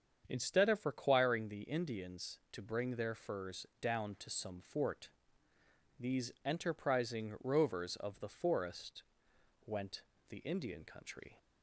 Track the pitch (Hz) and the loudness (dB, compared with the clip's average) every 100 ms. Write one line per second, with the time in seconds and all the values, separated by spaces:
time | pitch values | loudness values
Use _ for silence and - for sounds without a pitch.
0 | _ _ - 131 - 185 208 208 147 - | _ _ -6 -4 2 6 6 4 0 0
1 | - 131 127 117 107 104 - 151 165 107 | 6 6 6 4 0 -6 -2 -2 0 -2
2 | 90 90 - - _ - 101 113 127 117 | -4 -8 -10 -12 _ -12 -4 -2 0 0
3 | 113 110 - 101 95 90 - _ 120 117 | -2 -2 -4 -4 -4 -8 -12 _ 0 0
4 | 104 98 - - 98 90 - 147 127 - | 0 -6 -8 -8 -6 -10 -6 0 0 0
5 | - _ _ _ _ _ _ _ _ - | -10 _ _ _ _ _ _ _ _ -6
6 | 123 131 120 - 139 165 135 117 147 127 | -2 0 -2 -4 -2 0 -2 0 4 4
7 | 117 113 110 107 127 147 143 90 87 - | 2 -2 -4 -4 2 4 4 2 -4 -4
8 | 104 98 104 - 170 139 90 - - - | -6 -6 -10 -2 2 2 0 -6 -14 -16
9 | _ _ _ _ _ _ - 107 98 - | _ _ _ _ _ _ -4 -2 -2 -8
10 | _ _ _ 101 123 185 127 82 - - | _ _ _ -8 -4 -2 -4 -8 -12 -14
11 | - - - - _ _ | -12 -12 -14 -18 _ _